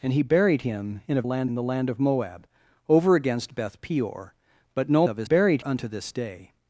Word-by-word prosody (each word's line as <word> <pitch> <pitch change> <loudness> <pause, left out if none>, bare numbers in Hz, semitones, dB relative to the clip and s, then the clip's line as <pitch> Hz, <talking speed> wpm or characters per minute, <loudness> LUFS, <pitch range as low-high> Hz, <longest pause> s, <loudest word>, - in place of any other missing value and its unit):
"And 130 -1 -2
he 145 +2 +3
buried 160 0 +4
him 105 -4 -6
in 145 - 0
a - - 0
land 130 0 -2
in 120 -2 -3
the 120 - -3
land 130 +1 -2
of 125 0 -5
Moab, 120 -11 -1 0.4
over 165 +4 +6
against 130 -5 -2
Beth 110 -3 -7
peor: 145 -9 -5 0.4
but 130 +2 -2
no 155 +4 +5
of 110 - -7
his 110 +5 -7
buried 160 - +4
unto 130 -3 -4
this 105 -2 -8
day." 100 -7 -9
130 Hz, 215 wpm, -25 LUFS, 115-145 Hz, 0.4 s, over